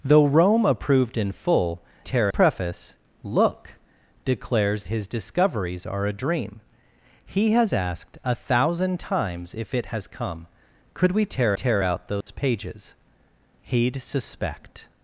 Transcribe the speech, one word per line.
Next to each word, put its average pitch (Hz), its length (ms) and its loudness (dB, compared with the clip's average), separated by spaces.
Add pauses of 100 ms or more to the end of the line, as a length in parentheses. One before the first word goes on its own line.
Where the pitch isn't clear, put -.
Though 147 220 8
Rome 185 400 4
approved 131 500 2
in 101 160 0
full, 92 520 0 (160)
tear 110 300 0
preface, 98 680 0 (280)
look, 175 460 0 (560)
Declares 107 640 0
his 110 200 -4
discoveries 110 760 -2
are 98 220 -2
a 104 60 -2
dream!" 131 480 -4 (640)
"He 214 280 0
has 226 220 2
asked 90 520 -4
a 123 80 0
thousand 170 680 0
times 90 540 -4
if 110 220 -6
it - 180 -4
has 110 140 -4
come; 85 400 -8 (480)
Could 180 160 2
we 208 140 2
tear 117 300 0
tear 104 300 0
out 90 280 -2
those 101 240 -6
pages?" - 640 -4 (680)
"He'd 123 400 0
suspect." - 840 -8 (140)